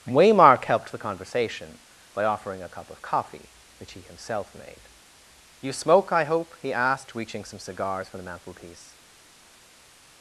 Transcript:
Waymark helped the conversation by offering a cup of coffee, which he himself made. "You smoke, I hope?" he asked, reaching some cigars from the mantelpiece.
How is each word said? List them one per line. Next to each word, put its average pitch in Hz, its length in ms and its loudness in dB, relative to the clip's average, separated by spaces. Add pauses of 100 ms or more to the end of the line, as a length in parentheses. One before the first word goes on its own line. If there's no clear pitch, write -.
Waymark 156 580 8
helped - 260 -2
the - 60 -14
conversation 98 800 -6 (380)
by 101 80 -2
offering 101 400 -4
a 85 60 -14
cup - 200 -16
of - 140 -18
coffee, - 500 -6 (240)
which - 160 -18
he 95 80 -18
himself 98 540 -10
made. - 340 -20 (720)
"You 135 120 -8
smoke, 180 400 4
I 170 120 2
hope?" 165 360 -4
he 139 140 -6
asked, 127 400 -2
reaching 110 320 -8
some 101 140 -16
cigars 95 500 -8
from 98 100 -14
the 92 60 -14
mantelpiece. 87 720 -16 (1300)